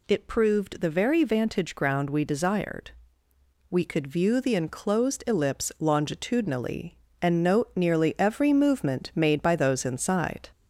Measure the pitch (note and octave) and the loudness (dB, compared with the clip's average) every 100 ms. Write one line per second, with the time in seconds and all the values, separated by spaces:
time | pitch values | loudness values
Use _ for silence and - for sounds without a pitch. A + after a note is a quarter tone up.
0 | - G3+ - A#3+ A3 G#3 G3 - F3 D#3 | 0 -2 0 0 2 2 -2 -4 -2 0
1 | A3 E4 C4+ A3 A3 - E3+ - C#3 C#3 | 2 2 2 2 0 -2 -6 -2 -2 0
2 | C#3+ D3 D3+ C#3+ F3+ G#3 - - - - | 0 -2 -2 -2 0 -2 -4 -10 -14 -20
3 | - _ _ _ _ _ _ F3+ - E3 | -20 _ _ _ _ _ _ -2 0 -4
4 | C#3 E3+ F#3+ B3+ B3+ G3+ D#3+ - - G#3+ | -4 0 2 2 0 -2 -2 -6 -2 0
5 | B3+ C4+ - G3+ C#3 C3 - - D#3 D3+ | 0 -2 -2 0 0 -2 -8 -4 0 0
6 | D3 - - A#3+ G3 B2+ A#2 - E3+ _ | 0 -6 -2 -2 -2 -4 -4 -8 -10 _
7 | _ _ F3 E3+ F3 G#3 - - F3 E3 | _ _ 0 2 4 2 0 -2 2 2
8 | D#3+ - G3+ - C#4+ C#4 C#4+ C4 D3 C3 | 2 2 0 2 2 4 4 2 -2 -4
9 | - - D#3 D3+ E3+ E3+ C3+ C3 C3 B2 | -4 0 2 2 2 2 2 0 -2 -4
10 | - F#3 D3+ - - _ | -2 -2 -2 -8 -16 _